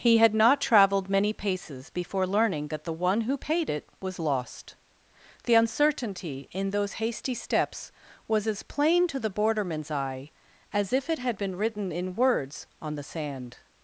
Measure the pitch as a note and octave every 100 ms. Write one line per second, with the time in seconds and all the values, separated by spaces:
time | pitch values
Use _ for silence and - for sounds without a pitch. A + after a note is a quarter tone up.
0 | A#3 A3+ A3+ G#3+ A3+ C#4 - G#3+ G3 G3
1 | F#3 G3 G#3 G#3+ G3+ F#3 - C3 C3 F3+
2 | F3 G3 F#3 G3+ A3+ D#3 D3 D3+ - D#3+
3 | F3+ G#3+ A3 - - E4+ D4 D3 - _
4 | F#3+ F#3 D#3+ C3+ B2 - - - _ _
5 | _ _ - - - A3+ A3+ - D4 C#4+
6 | A3 F#3+ E3+ C3+ C#3+ F#3+ G3 G#3 G3+ -
7 | A3+ A3+ - A#3+ - G#3 D3+ - - _
8 | - - - G#3+ G#3 G3+ - - D4+ F4
9 | F4 C4+ G#3+ G3+ G#3+ G#3+ F#3 D#3 D#3 D3
10 | C3+ C3 C#3+ _ _ _ _ G#3 G3 C4
11 | C4 D#4+ B3 G#3 G3 F#3 A3 G#3+ F#3+ E3+
12 | F#3 F3+ C4 G3 C#3 - - _ D#3 D3+
13 | C#3+ E3 D3+ C3+ B2 - _ _